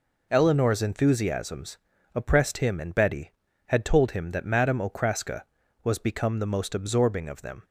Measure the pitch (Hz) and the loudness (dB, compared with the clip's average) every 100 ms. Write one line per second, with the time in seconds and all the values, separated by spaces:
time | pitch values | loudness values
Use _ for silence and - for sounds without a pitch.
0 | _ _ _ 127 160 143 123 107 107 - | _ _ _ 4 4 4 4 2 -2 2
1 | 139 123 101 65 - 69 - - _ _ | 4 4 0 -2 -6 -12 -14 -18 _ _
2 | _ 123 - 147 139 - 123 90 82 87 | _ -8 2 2 2 -2 -2 -2 -4 2
3 | 107 69 73 _ _ _ _ 123 - 156 | 2 0 -12 _ _ _ _ -2 4 4
4 | 131 101 85 87 101 113 127 127 98 - | 4 0 -4 -6 -2 0 0 0 -4 -2
5 | 117 - - 60 - _ _ _ 117 110 | -2 -2 -8 -10 -12 _ _ _ -4 -2
6 | 113 - 113 110 104 101 95 101 101 120 | -4 -2 -4 -2 -2 -2 -4 -6 -2 0
7 | 120 98 80 71 64 67 _ | 0 0 -8 -12 -12 -16 _